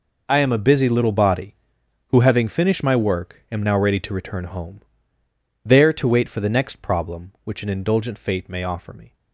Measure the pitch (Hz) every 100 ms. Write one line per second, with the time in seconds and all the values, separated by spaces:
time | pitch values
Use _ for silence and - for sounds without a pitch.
0 | _ _ - 143 139 113 107 143 131 117
1 | 117 104 101 90 101 _ _ _ _ _
2 | _ 123 127 120 113 - 180 185 139 127
3 | 107 87 98 - _ 110 104 101 101 101
4 | - 95 - 95 90 90 85 101 _ _
5 | _ _ _ _ _ _ 110 131 156 156
6 | 127 120 - - 104 123 139 - - 87
7 | 85 85 90 _ - 104 104 98 95 110
8 | 113 104 - 95 - 92 90 87 - 107
9 | 113 _ _